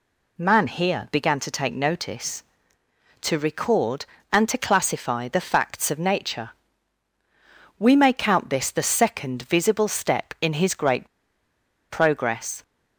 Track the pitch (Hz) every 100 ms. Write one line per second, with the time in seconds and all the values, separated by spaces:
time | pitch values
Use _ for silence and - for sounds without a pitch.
0 | _ _ _ - 175 220 147 - 180 143
1 | - 147 160 143 147 - 135 123 143 170
2 | - 101 - - _ _ _ _ _ _
3 | _ _ - 160 151 - - 214 113 135
4 | - - _ 202 220 - - 190 - 151
5 | - 120 123 180 - 156 - - - 151
6 | 185 196 - - 113 _ _ _ _ _
7 | _ _ _ _ _ - - _ 214 285
8 | 269 247 - 180 - 135 - - - -
9 | 233 - 135 127 120 175 190 214 214 -
10 | - 127 - - 165 151 185 - 143 127
11 | - _ _ _ _ _ _ _ _ -
12 | 160 147 123 113 - - _ _ _